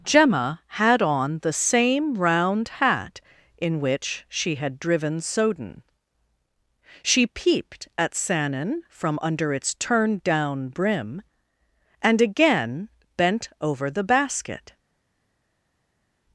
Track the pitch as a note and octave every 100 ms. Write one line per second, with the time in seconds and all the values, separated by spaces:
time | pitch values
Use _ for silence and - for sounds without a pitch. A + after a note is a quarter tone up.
0 | - C#4+ D4+ D3+ B2 D#3 _ - C3+ D3+
1 | E3 C#3+ C3+ D#3+ E3 - - A#3+ B3 C4+
2 | D#4 A3 F3 E3+ F3+ G#3 A3+ - C4 D3
3 | F#2 - _ _ _ _ E3+ D#3+ C#3 C#3
4 | - - _ - F#3 C#3+ C#3 C3 E3+ E3+
5 | D3+ D#3+ - - A3 F3 G#2 - _ _
6 | _ _ _ _ _ _ _ _ _ -
7 | - - A#3+ - F4 D4+ - - - -
8 | E3 - - E3+ C#3+ C3+ E3+ E4 - -
9 | E3 D3+ E3 D#3 D#3 C3+ - - - A#3
10 | A3 G3+ - D#3 D3 C3+ C3 B2+ G3 F#3+
11 | G#2+ D#3 - _ _ _ _ _ _ _
12 | - A3+ A#3 G3+ D#4 F#3+ A2+ C3+ G#3+ _
13 | _ - F3 A3+ - _ D3+ C3 C#3 D#3+
14 | G3 B3+ C#4 - - - - _ _ _
15 | _ _ _ _ _ _ _ _ _ _
16 | _ _ _